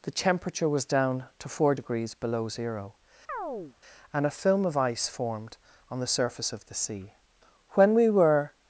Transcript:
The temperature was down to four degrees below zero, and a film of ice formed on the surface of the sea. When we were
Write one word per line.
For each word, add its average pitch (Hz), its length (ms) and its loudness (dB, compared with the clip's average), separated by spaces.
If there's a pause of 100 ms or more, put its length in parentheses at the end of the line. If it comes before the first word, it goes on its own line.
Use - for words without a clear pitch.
The - 80 -6
temperature 180 580 0
was 143 160 0
down 131 420 0 (120)
to - 100 -12
four 143 260 2
degrees 117 420 -4
below 117 320 -4
zero, 107 480 -8 (1200)
and 147 120 0
a 147 40 2
film 196 360 0
of 151 120 -2
ice 123 300 -2
formed 113 500 -8 (320)
on 127 100 -6
the 123 80 -4
surface - 460 -4
of 107 120 -14
the - 80 -20
sea. 101 400 -8 (560)
When 202 240 6
we 226 160 6
were 156 460 4 (140)